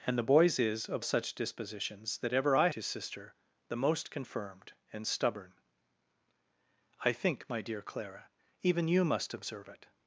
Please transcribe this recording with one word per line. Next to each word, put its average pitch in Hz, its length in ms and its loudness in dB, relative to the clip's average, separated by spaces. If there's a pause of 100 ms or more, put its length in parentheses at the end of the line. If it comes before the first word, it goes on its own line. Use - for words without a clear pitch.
'And 123 100 2
the 120 60 2
boy's 151 360 6
is, 110 260 0
of 139 200 -4
such - 320 0
dispositions 107 840 -6
that 117 140 -2
ever 135 240 4
I 165 200 6
his 110 120 -6
sister, - 480 -8 (340)
'the 117 80 -4
most 147 340 0
confirmed 104 640 -8 (200)
and 107 140 -8
stubborn. 101 480 -2 (1500)
I 123 80 4
think, - 360 -2
my 117 140 -2
dear 104 200 -6
Clara, 101 460 -10 (340)
even 170 260 4
you 180 160 6
must 123 300 0
observe 104 340 -10
it? - 200 -20 (180)